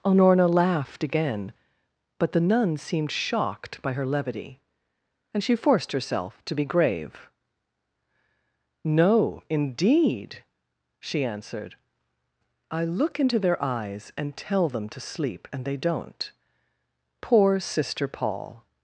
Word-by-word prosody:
Unorna 185 -2 +7
laughed 175 -5 +1
again, 140 -10 -2 0.6
but 170 - 0
the 170 - +3
nun 195 -3 +3
seemed 155 0 -3
shocked - - -2
by 135 - -2
her 135 +1 -3
levity 135 -1 -4 0.7
and 205 - -1
she 240 - +3
forced 235 - +2
herself 120 -8 -4
to 160 - -4
be 145 0 0
grave. 140 - 0 1.5
"No, 170 +8 +4
indeed!" 160 - +1 0.6
she 150 -4 -2
answered. 105 -4 -7 1.0
"I 165 +1 -1
look 270 - -1
into 250 -5 +3
their 180 -5 +1
eyes 110 -6 -4
and 145 -1 -5
tell 190 -5 0
them 110 -4 -6
to - - -12
sleep - - -6
and 135 -2 -7
they 140 0 -2
don't. 165 +4 -4 0.9
Poor 195 -4 +5
Sister 145 -5 -2
Paul! 115 0 -6
155 Hz, 120 wpm, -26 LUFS, 135-185 Hz, 1.5 s, Unorna